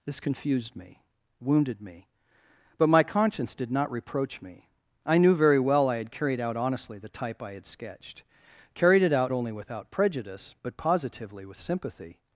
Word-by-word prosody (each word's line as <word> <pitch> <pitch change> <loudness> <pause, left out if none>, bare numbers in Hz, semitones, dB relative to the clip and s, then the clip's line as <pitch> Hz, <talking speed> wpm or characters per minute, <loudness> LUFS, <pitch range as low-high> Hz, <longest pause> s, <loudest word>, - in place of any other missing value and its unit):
This 145 -1 -5
confused 130 -4 -3
me, 90 -3 -18 0.4
wounded 130 -4 +1
me; 95 -1 -17 0.7
but 160 -1 +5
my 160 0 +8
conscience 205 - -1
did 125 -2 -7
not 140 +1 -1
reproach 130 +2 -6
me. 90 -2 -19 0.4
I 160 +2 +4
knew 180 +1 +7
very 150 -4 +5
well 135 +1 +3
I 120 - -1
had 115 0 -8
carried 135 -5 -3
out 115 -1 -4
honestly 125 -3 -4
the 110 +2 -15
type 120 -3 -9
I 100 - -10
had 95 -2 -15
sketched, 80 0 -12 0.5
carried 185 +2 +6
it 175 -5 +3
out 130 -1 +2
only 120 -3 -3
without 105 0 -11
prejudice, 130 - -3
but 125 - -9
positively 120 - -3
with 95 - -17
sympathy. 170 - -8
130 Hz, 175 wpm, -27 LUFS, 110-150 Hz, 0.7 s, my